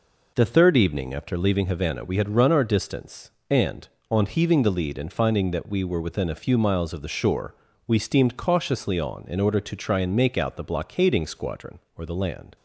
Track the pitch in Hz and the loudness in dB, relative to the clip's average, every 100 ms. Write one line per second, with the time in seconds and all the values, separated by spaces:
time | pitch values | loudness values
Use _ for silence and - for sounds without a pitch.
0 | _ _ _ - 113 165 180 143 92 73 | _ _ _ 0 4 6 6 6 2 0
1 | 65 71 - 87 95 98 92 85 87 64 | -6 -8 -6 0 2 2 0 0 -2 -4
2 | 57 95 104 107 131 160 113 101 - 71 | -4 -2 0 2 4 2 2 0 0 -12
3 | - - - _ _ 139 85 50 - _ | -12 -20 -20 _ _ 2 2 -4 -18 _
4 | _ 110 104 160 165 165 110 90 76 69 | _ 0 2 0 2 4 4 2 -2 -4
5 | 76 - 113 110 92 85 - 101 92 85 | -8 -2 0 2 0 -2 -2 -4 -2 -2
6 | 82 104 87 78 - 123 104 92 85 80 | -4 -2 -2 -2 0 2 2 0 -2 -6
7 | 76 - 110 67 50 _ _ _ - 113 | -8 -2 0 0 -6 _ _ _ -2 0
8 | - 143 127 - - 175 - 131 - 90 | 2 2 2 0 0 0 0 -4 -2 -2
9 | 69 50 - 90 104 101 - 101 - 98 | -4 -8 -6 0 0 0 -4 -10 -2 0
10 | 101 107 127 - 67 - 78 76 76 - | 0 2 0 0 -4 -6 -6 -6 -4 0
11 | 185 113 78 - 62 50 - - _ - | 2 2 -2 -6 -8 -8 -14 -18 _ -14
12 | 82 87 95 50 50 - | -8 -4 -4 -4 -14 -20